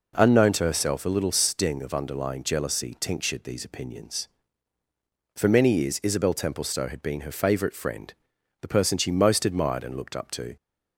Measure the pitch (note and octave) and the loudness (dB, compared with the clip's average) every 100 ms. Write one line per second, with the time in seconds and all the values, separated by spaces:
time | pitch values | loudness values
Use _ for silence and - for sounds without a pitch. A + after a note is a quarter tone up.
0 | _ - A2+ A#2+ G#2+ G2 E2 D#2 D#2 C#2 | _ 4 6 8 6 4 0 0 -2 -2
1 | F2+ G2 F#2+ - - - F2+ C#2 C2 C#2+ | -2 0 0 0 0 0 -2 -2 -4 -6
2 | C#2 C#2 C2+ C2 C2 D#2 C#2+ - B1 A#1+ | -4 -6 -6 -6 -4 -2 -2 -4 -6 -8
3 | - E2+ - C#2 - B1+ - - B1+ A1+ | -6 -4 -4 -6 -10 -12 -12 -10 -12 -12
4 | - - - _ _ _ _ _ _ _ | -10 -10 -10 _ _ _ _ _ _ _
5 | _ _ _ - G#2 A#2+ B2+ F#2+ C#2 - | _ _ _ 0 4 6 6 4 0 -2
6 | G#2 G2+ F#2+ E2 D#2+ C#2+ C#2+ - B1+ C#2 | -2 0 0 0 -4 -4 -6 -4 -6 -6
7 | D#2 D2 C#2+ - G2 G#2 G2 - - G#1+ | -6 -6 -8 -2 2 2 0 -4 -8 -8
8 | G#1 - _ _ _ _ - G#2+ F#2+ F#2 | -14 -20 _ _ _ _ 0 2 2 0
9 | - F2+ G#2 G#2+ G#2+ F2+ D2+ B1+ B1+ C2 | 0 6 6 6 0 0 0 -2 -6 -10
10 | - B1+ - - B1 - _ _ _ | -8 -10 -8 -8 -10 -12 _ _ _